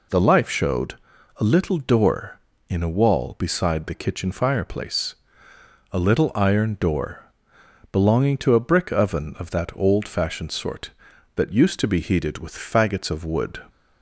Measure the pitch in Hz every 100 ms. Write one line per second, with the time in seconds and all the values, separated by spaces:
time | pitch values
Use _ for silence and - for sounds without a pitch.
0 | _ 92 104 180 - - 73 62 65 -
1 | _ _ _ - 104 165 - 175 131 117
2 | 98 - - - _ _ _ 87 82 87
3 | 113 80 62 - 87 - 90 80 78 82
4 | - - 95 - 127 131 - - - -
5 | - - _ _ - - - _ _ 92
6 | 90 113 156 - 98 104 110 104 90 76
7 | - - - _ _ _ - _ - 98
8 | 101 117 139 139 - 117 120 175 - 95
9 | 104 78 73 - 85 87 85 - 95 101
10 | 104 - 80 - 80 - - - - _
11 | - - _ - - 101 185 - 117 92
12 | - 92 78 - 80 - - 113 110 95
13 | - 80 82 78 55 - - _ _ _